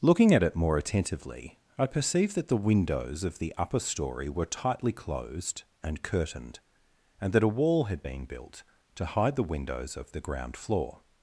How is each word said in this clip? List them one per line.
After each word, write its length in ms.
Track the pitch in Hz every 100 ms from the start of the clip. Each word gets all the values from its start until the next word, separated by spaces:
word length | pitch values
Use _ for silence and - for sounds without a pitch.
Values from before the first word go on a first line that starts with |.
Looking 300 | 147 175 226
at 80 | 143
it 140 | 85
more 220 | 85 82 76
attentively 800 | - 101 90 - 65 62 58 _ _ -
I 80 |
perceived 480 | 131 151 139 175 202
that 140 | 196 -
the 100 | 117
windows 680 | 104 104 82 67 60 76
of 140 | 90 -
the 160 | 82 -
upper 220 | 87 127
story 500 | - - 69 64 69
were 160 | 73
tightly 460 | 82 - 127 - 120
closed 720 | - - 67 58 73 - - - _
and 180 | 80 76
curtained, 560 | - 92 78 69 58 - _ _ _ _ _ _
and 140 | 98
that 100 | 110
a 120 | 110
wall 300 | 110 156 165
had 180 | 110 85
been 240 | 71 67
built 380 | 67 62 64 - - _ _
to 100 | -
hide 320 | 90 110 117 139
the 60 |
windows 540 | 87 78 65 64 64 -
of 160 | 67
the 80 | 78
ground 360 | 73 67 62 -
floor. 440 | - 101 62 - _ _